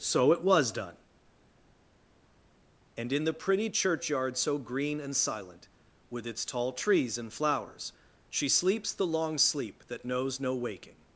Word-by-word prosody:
So 125 - +5
it 170 - +3
was 165 -10 +5
done; 85 -7 -8 2.0
and 120 +2 -6
in 145 +3 +1
the 160 - -1
pretty 200 +3 +1
churchyard 150 -10 0
so 145 +3 +1
green 140 +3 -3
and 140 -1 -6
silent, 95 -10 -1 0.4
with 120 -1 -8
its 115 -1 -4
tall 125 0 -2
trees 125 - +2
and 115 -2 -8
flowers, 145 +3 -2 0.4
she 145 - 0
sleeps 195 +8 +3
the 195 - -1
long 160 -2 -1
sleep 145 -8 +2
that 120 -1 -9
knows 130 +1 -2
no 130 -1 -1
waking. 120 -7 -7
135 Hz, 150 wpm, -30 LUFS, 120-160 Hz, 2.0 s, So